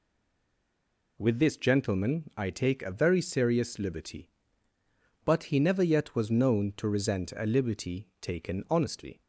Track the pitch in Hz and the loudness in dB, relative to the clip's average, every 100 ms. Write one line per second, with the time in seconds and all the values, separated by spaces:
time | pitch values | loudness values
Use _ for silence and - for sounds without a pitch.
0 | _ _ _ _ _ _ _ _ _ _ | _ _ _ _ _ _ _ _ _ _
1 | _ _ 107 117 156 - - 135 120 95 | _ _ 0 4 0 2 2 2 2 0
2 | 104 160 156 - 98 - 127 131 95 95 | 0 -2 -6 -6 -6 0 -2 -2 -6 0
3 | 160 185 170 135 120 120 120 - 98 80 | 2 2 0 0 2 2 0 -4 -6 -6
4 | - - - _ _ _ _ _ _ _ | -10 -14 -16 _ _ _ _ _ _ _
5 | _ _ - 165 - 139 156 190 180 151 | _ _ 0 0 2 2 2 2 2 2
6 | - - 110 117 131 107 104 - 107 104 | 0 -4 0 2 4 2 0 -2 -2 0
7 | 98 95 87 98 110 127 123 104 - 90 | 0 -2 -4 -4 0 0 0 -4 -6 -8
8 | - _ - 87 - 92 - 165 139 - | -10 _ -8 -6 -4 -6 -2 -2 -2 -6
9 | 67 - | -14 -16